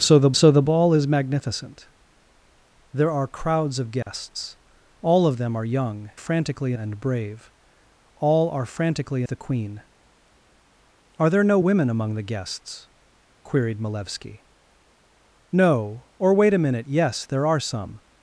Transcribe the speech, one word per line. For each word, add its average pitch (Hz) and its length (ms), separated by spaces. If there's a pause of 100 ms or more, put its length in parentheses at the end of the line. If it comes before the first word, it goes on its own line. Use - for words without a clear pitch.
So 156 160
the 139 180
so 156 160
the 143 140
ball 165 320
is 147 120
magnificent. 139 800 (1040)
There 151 180
are 139 160
crowds 156 500
of 117 140
guests, - 640 (460)
all 175 240
of 135 100
them 117 220
are 113 80
young, 113 480
frantically, 147 600
and 107 240
brave, 113 540 (640)
all 160 320
are 147 160
frantically 143 640
the 131 80
queen." 107 460 (1400)
"Are 160 100
there 196 140
no 202 160
women 180 320
among 110 240
the 107 160
guests?" - 580 (560)
queried 113 380
Malevsky. 107 640 (1080)
"No, 127 540 (140)
or 190 160
wait 208 180
a 190 60
minute, 131 280
yes, 139 380
there 139 220
are 160 120
some." 104 400 (240)